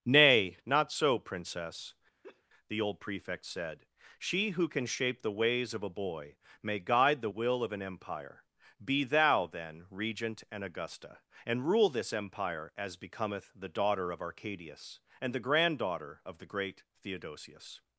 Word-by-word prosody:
"Nay, 125 Hz, -, +10 dB
not 150 Hz, +4 st, +4 dB
so, -, -, +3 dB
Princess," 85 Hz, -2 st, -8 dB, 0.7 s
the 110 Hz, +1 st, -2 dB
old 105 Hz, -1 st, -2 dB
prefect 100 Hz, -4 st, -7 dB
said. -, -, -7 dB, 0.3 s
"She 200 Hz, +5 st, +1 dB
who 180 Hz, -3 st, +1 dB
can 140 Hz, -4 st, -2 dB
shape 125 Hz, +1 st, -1 dB
the 110 Hz, -, -2 dB
ways 115 Hz, +2 st, +1 dB
of -, -, -6 dB
a 100 Hz, -4 st, -6 dB
boy 80 Hz, -7 st, -6 dB, 0.3 s
may 105 Hz, -1 st, -3 dB
guide 120 Hz, +8 st, +5 dB
the -, -, -2 dB
will 120 Hz, +4 st, 0 dB
of 105 Hz, -, -2 dB
an 100 Hz, -, -6 dB
empire. 95 Hz, -2 st, -10 dB, 0.4 s
Be 140 Hz, +1 st, +2 dB
thou, 150 Hz, -, +6 dB
then, 80 Hz, +1 st, -11 dB
Regent 110 Hz, +2 st, -4 dB
and 105 Hz, -2 st, -8 dB
Augusta, 90 Hz, -4 st, -9 dB, 0.3 s
and 125 Hz, +5 st, -1 dB
rule 210 Hz, +1 st, +6 dB
this -, -, -3 dB
empire 100 Hz, -3 st, -4 dB
as 100 Hz, -3 st, -6 dB
becometh 100 Hz, +1 st, -6 dB
the 95 Hz, 0 st, -10 dB
daughter 95 Hz, 0 st, 0 dB
of 85 Hz, -, -9 dB
Arcadius 85 Hz, -2 st, -10 dB, 0.2 s
and 130 Hz, -1 st, -3 dB
the 130 Hz, -, -3 dB
granddaughter 155 Hz, +2 st, +2 dB
of -, -, -13 dB
the -, -, -16 dB
great 100 Hz, -1 st, -5 dB
Theodosius." -, -, -11 dB
105 Hz, 155 wpm, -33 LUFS, 95-130 Hz, 0.7 s, Nay